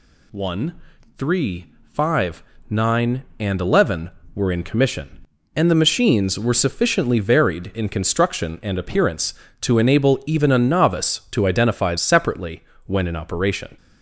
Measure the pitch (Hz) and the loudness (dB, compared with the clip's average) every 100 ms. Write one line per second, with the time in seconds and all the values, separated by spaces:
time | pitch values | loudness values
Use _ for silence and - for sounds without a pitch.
0 | _ _ _ 101 95 87 160 - - - | _ _ _ -6 -4 -2 -6 -8 -20 -20
1 | - - 135 185 123 85 - _ - - | -20 -8 -2 -2 -2 -6 -12 _ -10 -4
2 | 156 156 90 - - - - 107 113 117 | -2 0 -2 -6 -20 -20 -4 -2 0 0
3 | 120 127 - - 104 95 90 156 143 87 | 0 -2 -8 -6 -4 -2 2 2 2 -2
4 | 82 - - - 95 87 85 110 131 - | -8 -14 -14 -4 -2 -2 -2 0 0 -2
5 | 69 - - _ _ - 170 160 160 - | -12 -18 -20 _ _ 0 2 4 2 2
6 | 247 113 98 101 113 120 135 - 240 - | 2 2 0 -2 -2 0 -2 0 0 0
7 | 123 120 98 135 120 82 92 113 107 104 | 0 0 2 2 2 -2 -10 -6 -4 -2
8 | 90 - - - 82 82 104 92 - 196 | -2 0 0 0 -6 -6 -6 -6 -2 0
9 | 139 80 - - - _ - 117 117 143 | 0 -2 -8 -10 -20 _ 0 4 4 4
10 | 139 135 - 156 143 127 123 175 139 85 | 4 2 0 0 2 4 4 4 2 2
11 | - - - - 95 92 117 - 92 85 | -6 -8 -6 0 0 2 2 2 -2 -2
12 | - 170 - - 87 82 _ - - 95 | 2 2 0 -6 -10 -12 _ -20 -4 -2
13 | 90 82 78 87 98 98 - - _ _ | 0 -4 -6 -2 0 -2 -10 -18 _ _